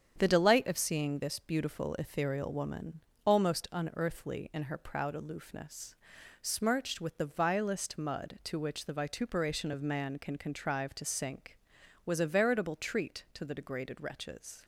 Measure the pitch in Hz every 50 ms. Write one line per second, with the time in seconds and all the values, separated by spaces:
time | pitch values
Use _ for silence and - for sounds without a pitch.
0 | _ _ _ - 196 180 180 170 175 202 226 262 - - 175 - - - 165 151
1 | 147 143 143 143 - 151 - - _ - 160 156 151 151 - - - 73 - -
2 | 156 - - - 143 139 135 139 143 - 147 143 143 147 143 - - 165 165 160
3 | - _ _ _ _ 208 208 208 196 175 160 - - - - 175 165 160 - -
4 | 165 170 - - - 147 - - - - - 156 147 135 147 - _ - - 143
5 | 139 147 151 156 151 151 160 165 - - - - - 147 - - - - - _
6 | - - - - - - - _ - - - - 208 220 247 269 - - - -
7 | 165 160 _ - 160 147 - - 165 170 185 208 214 202 196 180 - - - -
8 | 151 147 135 - - - - - - - - 160 151 147 147 - - - 147 147
9 | 147 147 - - 240 - - 180 160 151 151 - - 156 139 135 143 147 143 143
10 | 139 135 139 143 - - 143 143 - 151 143 - - 151 139 135 135 139 - -
11 | 147 - - - 147 131 135 - _ - - _ _ _ _ - - - - -
12 | _ - 175 160 170 151 156 196 220 247 247 214 180 165 156 _ - - - 226
13 | 139 - _ - - _ _ - 165 139 143 131 139 - 135 127 135 - 123 -
14 | 151 143 131 - - - 65 - - - - - -